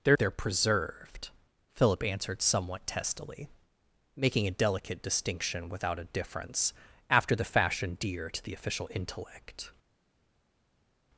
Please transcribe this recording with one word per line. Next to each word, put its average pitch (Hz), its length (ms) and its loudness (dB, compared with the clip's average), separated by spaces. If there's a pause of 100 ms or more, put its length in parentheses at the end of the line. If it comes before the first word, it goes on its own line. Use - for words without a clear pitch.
"They're 139 140 8
they're 101 140 2
preserved," - 960 -2 (460)
Philip 104 280 6
answered 95 380 -4
somewhat 92 460 0
testily, - 640 -6 (680)
making 127 300 2
a 92 100 -2
delicate 98 460 0
distinction - 640 -4
without 87 300 -4
a 85 60 -8
difference, - 680 -4 (380)
after 123 240 6
the 110 100 -2
fashion 92 500 2
dear 87 360 -4
to - 120 -8
the 90 120 -8
official - 400 -6
intellect. - 800 -8 (1400)